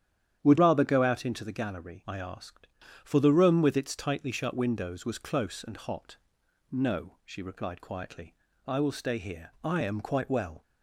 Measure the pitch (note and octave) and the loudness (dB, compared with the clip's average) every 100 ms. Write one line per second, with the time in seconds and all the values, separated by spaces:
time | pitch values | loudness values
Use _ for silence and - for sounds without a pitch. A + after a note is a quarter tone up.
0 | _ _ _ _ D3 D3 E3+ C#3+ C3 C3+ | _ _ _ _ 6 8 8 6 4 4
1 | B2+ A#2+ B2+ A2 G#2+ G#2 G#2+ F#2 E2+ F2+ | 4 0 -4 -6 -8 -6 -6 -8 -12 -14
2 | - G2 F2+ F#2 - _ _ _ - - | -10 -8 -8 -12 -18 _ _ _ -20 -20
3 | - D3 D3 D3+ F#3 E3+ D3+ C3+ B2+ - | 0 4 6 8 6 6 4 2 -4 -8
4 | - C#3+ C3 - C3 B2 B2 G#2+ F2+ F2+ | -6 -4 -6 -6 -6 -2 0 0 -4 -6
5 | A#2 A2 - D3 G2+ - - B2+ - G2 | -8 -8 -4 -4 -4 -8 -12 -12 -8 -8
6 | - - _ _ _ _ _ C3 C3 F2+ | -10 -20 _ _ _ _ _ -2 0 -2
7 | E2 _ - - F#2 - F#2+ F2+ - F#2+ | -6 _ -14 -10 -10 -8 -10 -10 -10 -10
8 | - - E2+ _ _ _ - C3+ D3 C3+ | -10 -14 -18 _ _ _ -6 -2 -2 -2
9 | C3 A#2 F#2 E2 E2 _ D#3 E3+ G#2 G#2 | -6 -4 -6 -10 -14 _ -4 -2 -2 -4
10 | - C#3 - B2+ F2+ D#2+ _ _ | -2 -4 0 -2 -4 -12 _ _